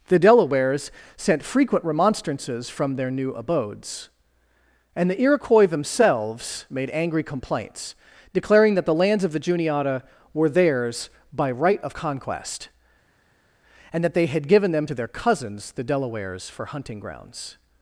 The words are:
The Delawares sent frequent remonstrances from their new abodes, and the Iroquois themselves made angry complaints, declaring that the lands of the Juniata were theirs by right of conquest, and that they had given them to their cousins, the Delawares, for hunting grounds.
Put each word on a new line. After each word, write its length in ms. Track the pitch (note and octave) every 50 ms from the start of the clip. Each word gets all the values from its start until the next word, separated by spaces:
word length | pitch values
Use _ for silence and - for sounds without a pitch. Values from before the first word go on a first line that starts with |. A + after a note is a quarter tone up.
| _
The 120 | - F#3 F3
Delawares 720 | D#3+ G#3 A#3 A#3+ F#3 B2+ C#3 C3 C3 C3 C#3 D3 - - - - - - -
sent 280 | - - - E3 C#3+ -
frequent 420 | - - B3+ C#4+ A#3+ A3 F3 -
remonstrances 840 | E3 D3+ D#3 F3+ G#3+ G#3 - - E3+ C#3+ C3+ - - B2 A#2 B2 -
from 260 | - - D3+ C#3 C3+
their 160 | C3 C3 B2+
new 200 | C3 C3 C3+ C3
abodes, 760 | - - A2+ C#3 E3+ D3 A2+ G#2 - G#2 - - - - - - _ _ _ _ _ _ _ _ _ _ _ _ _ _ _ _ _
and 140 | - F3 F3+
the 120 | F#3 -
Iroquois 460 | B3 C#4 D4 - - - A#3+ A3 G3+
themselves 1000 | F3+ E3 D3 C#3+ - - - A#3 G3+ C#3+ A2+ G#2+ A2 A2+ A#2+ - - - - - _
made 200 | - C3 C3+ B2+
angry 320 | - D#3 E3+ F3 D#3 D#3+ D3+
complaints, 720 | - D#3 E3 - - D#3+ B2 G2 - _ - - - - _ _ - - - - _ -
declaring 420 | F#3 - - G#3 G#3+ A3 G#3+ G3+
that 100 | F3+ D3
the 100 | F3 D#3+
lands 280 | D#3+ F#3 G3+ G#3+ G#3 F#3
of 80 | F3
the 80 | D3+ D#3
Juniata 640 | C#3 F3 F3 E3+ E3 D#3 D3 D3 C#3+ C#3 C3 B2+ - _ _ _ _ _ _
were 160 | D#3 D#3+ D#3
theirs 600 | C3 F3+ F#3 E3 C#3 B2 A#2+ A#2 A#2 - - - _ _ _ _
by 200 | - B2+ D3 C3+
right 280 | B2 A#2+ D#3 F3+ G3+ -
of 140 | - C#3 -
conquest, 760 | - - D#3 C#3 C3 - B2+ F#2 D2 - - - - - - _ _ _ _ _ _ _ _ _ _ _ _ _ _ _ _ _ _ _ _ _ _ - - -
and 100 | E3+ E3+
that 120 | E3 -
they 120 | F3+ E3+
had 220 | D3 C3+ D#3+ C#3+ C#3
given 240 | G3+ G3+ G3 F#3+ D#3+
them 140 | D3+ D3
to 100 | D3 D3
their 120 | A#2 A#2
cousins, 680 | - - - - A#3+ A3 D#3+ B2+ G#2 G#2 G#2 - - _
the 100 | - B2
Delawares, 640 | B2 C#3+ C#3 C#3 B2 A2+ G#2+ G2 F#2+ F#2 F#2 - -
for 180 | - - A2+
hunting 320 | - - D3 C3 - A#2 G#2
grounds. 580 | G2 G2 D2 A#1 G1+ - - - - - - _ _ _ _ _